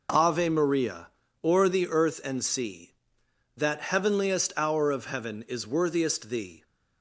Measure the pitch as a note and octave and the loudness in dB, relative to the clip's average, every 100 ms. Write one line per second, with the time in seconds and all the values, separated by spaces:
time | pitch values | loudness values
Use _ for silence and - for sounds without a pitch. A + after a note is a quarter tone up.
0 | - D3+ E3 D#3+ E3+ D#3+ D3 C#3 A#2 F2 | 2 4 4 2 0 2 2 2 0 -4
1 | E2+ _ _ _ D#3+ F3+ F#3+ F#3 F3 D#3+ | -16 _ _ _ 2 4 4 2 0 2
2 | D#3+ D3 C#3 C3 A2+ - A2+ F2 F2 _ | 0 0 -6 -4 -4 -4 -6 -8 -20 _
3 | _ _ _ _ _ - D3+ D3+ - F#3+ | _ _ _ _ _ -4 -2 -2 -2 0
4 | G3+ G3+ G3 F#3 - - D#3 D#3 D3 C3+ | 2 2 2 0 0 0 -2 2 0 0
5 | - C3 A2+ G#2+ - B2 G#2+ D3 F3 E3+ | -4 -8 -6 -10 -8 -8 -4 -2 0 0
6 | D#3+ - G#2+ A#2+ F#2 E2 _ _ _ _ | 0 -2 -4 -6 -6 -14 _ _ _ _